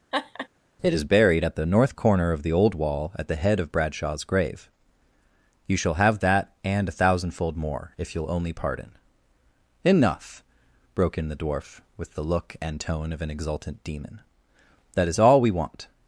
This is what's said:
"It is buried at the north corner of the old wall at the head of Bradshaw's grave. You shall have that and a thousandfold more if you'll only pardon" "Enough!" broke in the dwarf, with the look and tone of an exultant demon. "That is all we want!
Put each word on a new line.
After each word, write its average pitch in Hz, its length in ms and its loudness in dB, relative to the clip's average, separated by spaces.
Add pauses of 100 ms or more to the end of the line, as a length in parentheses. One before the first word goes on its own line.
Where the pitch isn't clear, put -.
(840)
"It 175 120 2
is 78 100 -2
buried 87 400 4
at 82 120 -2
the 80 100 -2
north 110 280 2
corner 90 380 2
of 76 100 -4
the 80 100 0
old 101 200 4
wall 76 460 -4
at 78 100 -8
the 82 60 -2
head 95 260 0
of 80 100 -6
Bradshaw's 78 540 -4
grave. - 460 -2 (960)
You 95 100 0
shall 85 200 -2
have 104 240 2
that 95 440 0
and 98 240 -2
a 87 100 -10
thousandfold 87 600 0
more 76 400 -6
if - 180 -10
you'll 80 160 -6
only 85 220 -4
pardon" - 440 -8 (880)
"Enough!" 156 560 2 (540)
broke 87 220 0
in 80 100 -4
the 76 80 -6
dwarf, 73 460 -6 (160)
with - 160 -10
the 80 100 -6
look 82 380 -2
and 78 180 -6
tone 80 320 -4
of 78 100 -8
an 78 80 -4
exultant 76 540 -8
demon. 73 380 -10 (720)
"That 87 160 2
is 80 100 -2
all 127 220 8
we 120 100 4
want! - 380 -6 (180)